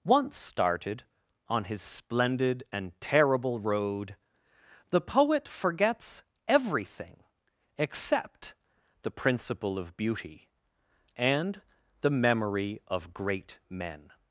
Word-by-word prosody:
Once 275 +3 +5
started 95 +6 -1 0.4
on 115 -3 0
his 105 +1 -6
splendid 125 +5 0
and 95 -3 -7
terrible 130 -4 +4
road, 100 -1 -2 0.7
the 180 0 +4
poet 290 +2 +4
forgets 200 +6 0 0.2
everything 230 - +1 0.5
except - - -2 0.5
the - - -3
"Principle 115 -6 -1
of 90 -2 -8
Beauty" 110 -7 -4 0.7
and 150 +11 +2 0.4
the 145 - +4
"Memory 110 -6 +2
of 90 -1 -5
Great 95 -1 -4
Men." 85 -5 -9
115 Hz, 95 wpm, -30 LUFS, 100-145 Hz, 0.7 s, Once